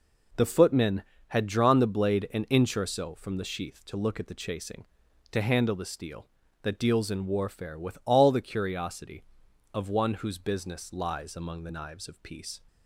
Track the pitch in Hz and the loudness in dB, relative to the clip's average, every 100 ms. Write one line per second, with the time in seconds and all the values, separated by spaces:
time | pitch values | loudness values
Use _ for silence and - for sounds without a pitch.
0 | _ _ _ - 117 - 170 131 110 98 | _ _ _ 0 0 6 6 6 2 0
1 | - _ _ 117 104 104 120 131 117 104 | -6 _ _ -2 0 4 6 6 4 4
2 | 104 101 98 110 107 131 123 110 92 - | 2 2 0 -4 2 4 4 0 -4 -4
3 | 78 - - 95 92 - 87 - - 101 | -8 -8 -6 -6 -6 -6 -8 -10 -10 -4
4 | 107 - - 92 - 85 - - - _ | -2 -4 -10 -10 -8 -8 -10 -14 -18 _
5 | _ _ _ 117 107 123 113 95 90 - | _ _ _ -2 2 4 4 0 -6 -10
6 | 80 71 - _ _ _ 107 101 117 113 | -12 -12 -18 _ _ _ -6 0 2 2
7 | 104 98 95 98 98 - 85 78 87 - | 2 -4 -2 -2 -2 -8 -12 -8 -10 -8
8 | - 127 139 127 - 113 95 90 87 - | 2 6 6 4 -2 -4 -4 -4 -6 -8
9 | - - - - _ _ _ 107 98 104 | -14 -16 -18 -20 _ _ _ -8 -2 0
10 | 113 107 110 90 104 98 87 85 - 90 | 0 -2 -6 -6 -4 -4 -6 -12 -12 -6
11 | 87 78 76 87 85 82 82 82 76 87 | -6 -6 -10 -10 -8 -8 -10 -12 -12 -14
12 | - - - 78 - - _ _ | -16 -16 -18 -14 -14 -14 _ _